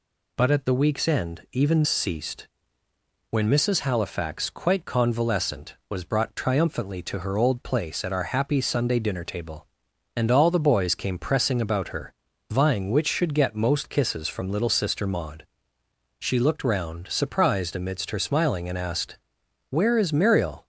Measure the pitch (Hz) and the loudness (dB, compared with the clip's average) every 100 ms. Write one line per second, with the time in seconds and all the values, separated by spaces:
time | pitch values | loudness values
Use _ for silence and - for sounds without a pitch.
0 | _ _ _ - 127 143 - 127 147 143 | _ _ _ 0 2 2 2 2 2 2
1 | - 139 85 85 - 123 143 160 151 - | 0 0 0 -8 -6 0 2 4 2 0
2 | - 80 - - - _ _ _ _ _ | -2 -4 -8 -14 -18 _ _ _ _ _
3 | _ _ _ 110 107 147 - 190 135 120 | _ _ _ 0 2 2 2 0 0 0
4 | 98 - 80 - - - - 95 - 123 | 0 -2 -4 -4 -8 -2 0 0 0 2
5 | 120 117 117 98 - 69 78 - _ 95 | 2 2 0 0 -2 -8 -14 -20 _ -6
6 | 85 107 110 - - 135 165 - 98 92 | -2 0 0 -2 0 2 2 0 -4 -6
7 | - 98 95 98 123 123 - 127 82 - | -6 -4 -2 2 2 0 -2 -2 -2 -6
8 | 95 92 87 127 139 143 - 123 120 123 | -4 -2 -2 -2 0 0 0 -2 0 0
9 | 110 90 82 87 82 73 _ _ _ _ | 0 -4 -6 -8 -8 -12 _ _ _ _
10 | _ - 113 127 170 170 147 110 90 - | _ -2 2 4 4 4 4 4 2 -2
11 | 98 92 - 131 - 123 107 104 90 80 | -2 -4 0 0 0 0 0 -2 -2 -8
12 | - _ _ _ _ 110 151 107 95 123 | -10 _ _ _ _ 2 2 2 2 2
13 | 156 - 170 147 123 107 113 147 - - | 0 -2 0 2 0 2 0 0 0 -2
14 | 127 78 78 - 95 104 117 - 101 - | -2 -4 -6 -6 -4 0 0 0 -2 -2
15 | 98 92 78 78 - _ _ _ _ _ | -2 -2 -4 -10 -18 _ _ _ _ _
16 | _ _ - 127 127 156 127 98 82 87 | _ _ -2 2 2 2 0 0 -2 -8
17 | 92 - 139 - 165 101 87 92 92 92 | -8 -4 -2 2 2 2 -2 -4 -4 -6
18 | - 101 - 147 160 92 87 90 90 85 | -6 -6 -2 0 0 0 -4 -4 -4 -6
19 | - - _ _ _ _ _ 143 220 233 | -8 -12 _ _ _ _ _ 0 2 2
20 | 180 151 208 180 85 - | 2 2 4 4 2 -4